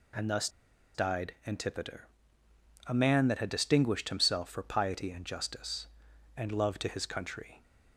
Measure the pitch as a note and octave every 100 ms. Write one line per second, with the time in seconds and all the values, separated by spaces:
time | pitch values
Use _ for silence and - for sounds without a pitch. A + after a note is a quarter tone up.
0 | _ - G#2+ G#2 - _ _ _ _ -
1 | F#2+ F#2 F2+ - - G#2 - - - -
2 | - _ _ _ _ _ _ - - B2
3 | C3 C#3 C3 A2 G#2 - - D3 C3 G2+
4 | - G2 - F2+ F2 - - A2 G2 F#2
5 | G2 F2 F2+ F2 - - - - - -
6 | - - - - A2 G#2 G#2 F#2+ F#2+ G2
7 | - - F2+ - - - _ _ _